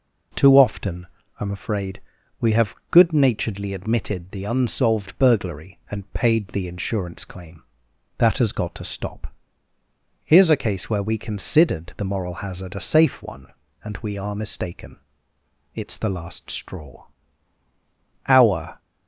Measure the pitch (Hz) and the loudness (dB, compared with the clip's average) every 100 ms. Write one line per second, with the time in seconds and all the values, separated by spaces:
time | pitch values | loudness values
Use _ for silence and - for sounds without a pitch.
0 | _ _ _ - 139 135 123 - 104 87 | _ _ _ 2 6 6 4 0 -6 -6
1 | 90 _ _ _ 101 101 - 104 98 92 | -12 _ _ _ -6 -6 -4 -4 -4 -10
2 | - _ _ _ 117 110 110 - _ 170 | -16 _ _ _ 0 2 0 -4 _ 6
3 | 175 156 135 107 - 98 101 95 98 117 | 6 4 2 2 -4 -4 -6 -4 -2 -2
4 | - 92 87 98 98 127 123 - 120 110 | 0 -4 -6 -8 -2 0 0 2 2 2
5 | 95 - 131 113 90 76 85 - _ 104 | -2 2 4 4 0 -8 -14 -20 _ -8
6 | - - 120 113 98 101 90 87 - 110 | -4 0 2 2 0 -4 -4 -4 -2 -2
7 | 87 87 - 92 85 85 _ _ _ _ | -4 -6 -8 -10 -14 -16 _ _ _ _
8 | _ - 117 - 117 - 87 - - - | _ 0 2 4 0 0 -4 -4 -4 -2
9 | - - - - _ _ _ _ _ _ | -4 -6 -8 -8 _ _ _ _ _ _
10 | _ _ _ 165 170 160 113 98 - 107 | _ _ _ 4 6 2 0 -2 -2 -2
11 | 101 113 - 104 - 151 165 82 85 - | -2 -4 -4 -4 2 4 2 0 -8 -6
12 | 98 98 90 87 98 90 92 95 - 156 | -4 -2 -4 -6 -8 -6 -8 -4 2 4
13 | 165 - - 117 135 _ _ _ 107 104 | 4 0 -14 -14 -16 _ _ _ -10 -6
14 | 107 98 98 104 104 - 92 - 69 - | -6 -4 -4 -4 -4 -4 -4 -8 -16 -18
15 | _ _ _ _ _ _ _ - 107 - | _ _ _ _ _ _ _ -10 -8 -4
16 | 104 90 82 - - - - 90 76 - | -2 -4 -6 -10 -2 -2 -2 -12 -12 -16
17 | - _ _ _ _ _ _ _ _ _ | -20 _ _ _ _ _ _ _ _ _
18 | _ _ - 131 117 85 82 - _ _ | _ _ 2 4 6 2 -6 -18 _ _